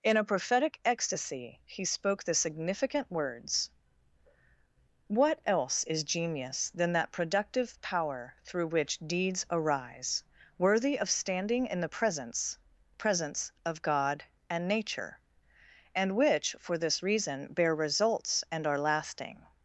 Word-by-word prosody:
In 220 0 +6
a 215 - +5
prophetic 245 - +2
ecstasy 135 - -1
he 190 - -8
spoke 200 +2 0
the 170 - 0
significant 190 - 0
words: 140 -8 -1 1.4
"What 285 +8 +3
else 175 -10 +2
is 160 -1 -1
genius 150 -5 -1
than 175 0 0
that 165 -1 +2
productive 205 +8 -1
power 145 -9 -3
through 175 -2 -2
which 160 -3 0
deeds 180 +3 -1
arise, 140 -7 -1 0.3
worthy 225 +9 +4
of 195 - -2
standing 205 +7 +1
in 180 -6 -3
the 165 - -2
presence 150 - -1 0.4
presence 170 -9 0
of 165 -1 -4
God 145 -1 +1 0.2
and 175 +1 -2
Nature, 215 +2 -2 0.8
and 190 +1 +1
which, 295 +4 +4
for 170 -1 -3
this 165 -1 +1
reason, 185 -9 -1
bear 165 -2 +4
results 155 +9 +2
and 155 -2 -2
are 145 -1 +1
lasting? 150 0 -2
175 Hz, 130 wpm, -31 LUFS, 155-205 Hz, 1.4 s, In